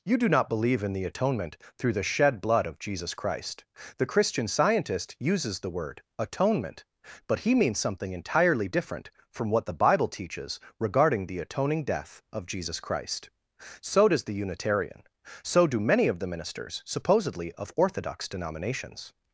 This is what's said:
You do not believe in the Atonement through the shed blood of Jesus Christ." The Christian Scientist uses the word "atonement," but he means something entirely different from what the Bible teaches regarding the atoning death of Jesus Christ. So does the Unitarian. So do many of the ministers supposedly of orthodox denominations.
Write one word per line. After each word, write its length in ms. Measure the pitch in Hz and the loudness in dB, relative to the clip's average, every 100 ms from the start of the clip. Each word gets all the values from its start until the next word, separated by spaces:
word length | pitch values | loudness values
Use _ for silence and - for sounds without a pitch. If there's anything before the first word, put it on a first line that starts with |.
You 140 | 175 240 | 0 2
do 100 | 226 | 4
not 220 | 147 117 | 4 4
believe 320 | 110 120 123 | 2 2 2
in 120 | 101 | 0
the 120 | 95 | -2
Atonement 520 | 90 - 131 123 82 - - _ | -4 -2 0 0 -4 -10 -20 _
through 160 | 123 | 0
the 80 | 101 | 0
shed 400 | 90 - 143 117 | -2 4 2 2
blood 240 | 107 113 | 2 2
of 140 | 85 76 | 2 -6
Jesus 340 | - 95 85 | -6 -6 -6
Christ." 520 | - 101 67 - - _ - - - | -4 -4 -4 -8 -14 _ -20 -20 -4
The 100 | 131 | 2
Christian 400 | 202 208 - 110 | 2 2 0 -2
Scientist 680 | - 170 220 - 98 - - | 2 4 2 0 -4 -4 -4
uses 400 | 131 196 131 92 | -2 -2 -2 -4
the 100 | 98 | -6
word 320 | 87 76 - _ - | -4 -6 -10 _ -8
"atonement," 680 | 110 - 196 202 90 - _ _ - - - | -6 2 2 2 -2 -10 _ _ -20 -20 -4
but 140 | 113 | 0
he 120 | 214 | 2
means 240 | 254 151 104 | 4 4 2
something 340 | 120 98 95 | -4 -4 -6
entirely 560 | 90 - 160 180 131 98 | -8 0 2 4 2 0
different 440 | 92 - 67 - _ _ | -2 -4 -10 -10 _ _
from 220 | - 113 | -6 0
what 160 | 110 - | 0 0
the 80 | |
Bible 340 | 80 110 185 120 | 2 4 4 0
teaches 500 | - 87 - 71 - - _ | -4 -10 -8 -10 -12 -14 _
regarding 480 | 110 120 156 113 90 | 0 4 4 2 -2
the 140 | 90 | -6
atoning 440 | 78 - 139 160 | -4 -2 -2 -2
death 380 | 127 82 - - _ | -2 -4 -4 -20 _
of 140 | 107 87 | -10 -8
Jesus 340 | 95 82 82 | -8 -6 -8
Christ. 480 | - 80 - - - _ _ _ - - | -4 -6 -4 -10 -10 _ _ _ -20 -14
So 260 | - 196 214 | 0 6 6
does 160 | 147 | 4
the 80 | - | 0
Unitarian. 680 | 101 98 85 110 104 85 - _ _ - - | -4 -4 -4 0 2 0 -8 _ _ -20 -14
So 220 | - 175 170 | 2 4 4
do 120 | 120 | 2
many 300 | 107 214 170 | 2 4 2
of 100 | 87 | 0
the 140 | 92 | -4
ministers 500 | 85 78 - - - - | -6 -8 -10 -10 -12 -8
supposedly 640 | - - 214 170 87 85 | -6 2 2 2 -6 -8
of 220 | - 104 - | -8 -6 0
orthodox 500 | 185 - 73 - - | 0 0 -6 -8 -8
denominations. 840 | 92 82 78 98 131 - - - _ _ | -6 -6 -4 -4 -4 -10 -14 -20 _ _